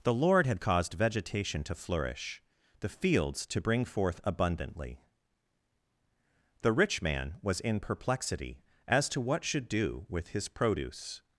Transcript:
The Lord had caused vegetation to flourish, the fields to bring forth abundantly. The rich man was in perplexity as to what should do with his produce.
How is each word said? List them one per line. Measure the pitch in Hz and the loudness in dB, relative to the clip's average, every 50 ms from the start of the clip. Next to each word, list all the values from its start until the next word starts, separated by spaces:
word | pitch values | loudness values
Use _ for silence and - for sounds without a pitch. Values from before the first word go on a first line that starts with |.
| _ | _
The | - 117 | 2 2
Lord | 120 147 180 190 185 165 | 4 6 6 6 6 6
had | 131 113 90 | 4 0 0
caused | - 110 90 87 87 - - | 2 2 4 4 2 0 0
vegetation | 80 110 113 107 110 95 - - 101 95 - - 78 71 | 2 2 2 2 0 -4 -2 -2 -2 -2 -2 -2 -4 -4
to | - 85 | -4 -6
flourish, | - - - 90 80 69 62 58 - - - - - _ _ _ _ _ _ _ _ | -8 -4 -2 0 0 0 -2 -4 -6 -10 -10 -10 -12 _ _ _ _ _ _ _ _
the | - 101 | -8 -8
fields | - - - 185 160 107 76 71 71 - - | -6 -2 2 4 4 4 4 2 -2 -6 -8
to | _ - 107 | _ -4 -2
bring | 85 113 113 123 123 | 0 2 2 2 0
forth | - - 107 95 90 85 - - | -2 0 0 0 0 0 0 -4
abundantly. | 101 85 - 92 87 85 80 69 58 57 - 69 62 60 - _ _ _ _ _ _ _ _ _ _ _ _ _ _ _ _ _ _ _ _ _ _ _ _ _ _ _ _ _ _ _ _ | -4 0 2 0 0 0 -2 -6 -10 -8 -10 -10 -10 -10 -14 _ _ _ _ _ _ _ _ _ _ _ _ _ _ _ _ _ _ _ _ _ _ _ _ _ _ _ _ _ _ _ _
The | - 120 | 2 4
rich | 110 143 202 208 - - | 6 6 4 2 2 -2
man | 90 80 71 67 65 71 87 - | 0 0 0 0 -4 -6 -8 -4
was | - 101 92 - | -2 -2 -2 0
in | - 117 107 104 | 0 -2 -2 -2
perplexity | - - 107 - - - 127 127 - - 98 - 67 64 64 - _ _ _ _ _ | -2 -4 -6 -4 -2 -2 -2 -2 -2 -6 -4 -6 -6 -10 -10 -14 _ _ _ _ _
as | - 120 135 143 - | 2 2 2 2 0
to | - 143 | -2 -4
what | 120 120 147 165 - | -2 -2 -2 -2 -2
should | - - 151 123 | -2 -4 -4 -2
do | - 107 107 107 69 58 67 95 | -2 0 0 0 0 -2 -6 -10
with | - 87 85 - - | -4 -4 -6 -4 -4
his | - 104 - | -6 -6 -6
produce. | - _ - 120 113 98 73 65 60 - - - - - - _ _ _ | -6 _ 0 2 2 2 0 -2 -6 -8 -12 -12 -12 -14 -14 _ _ _